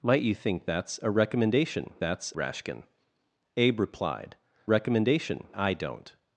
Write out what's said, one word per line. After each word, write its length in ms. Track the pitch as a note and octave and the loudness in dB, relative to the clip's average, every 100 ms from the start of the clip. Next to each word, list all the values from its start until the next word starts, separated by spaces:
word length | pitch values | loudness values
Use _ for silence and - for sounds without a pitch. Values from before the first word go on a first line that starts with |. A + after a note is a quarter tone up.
"Might 200 | A#2 B2+ | 4 4
you 100 | A2 | 2
think 320 | G#2 A#2 F2 | 0 0 -2
that's 340 | - E2+ - - | -2 -4 -4 -4
a 80 | A2+ | 0
recommendation, 800 | G#2+ G#2+ B2 A2 B2 E3 - C#2 - | 2 2 2 2 2 0 -4 -8 -6
that's, 340 | E2 F2+ - | -4 -4 -6
Rashkin," 520 | E2 C2 - - B1 - _ _ _ _ _ _ - | -6 -6 -6 -10 -12 -14 _ _ _ _ _ _ 2
Abe 220 | B2 A2+ | 2 2
replied, 580 | G2 - F2 A1 - - _ _ | -2 -2 -4 -4 -10 -20 _ _
"recommendation 840 | - G#2+ B2 A2+ A2 D#3+ - C#2 - - | 0 0 2 2 2 0 -2 -8 -8 -4
I 160 | G2 | -2
don't. 420 | F2 D2+ A1+ - _ _ | -2 -6 -8 -16 _ _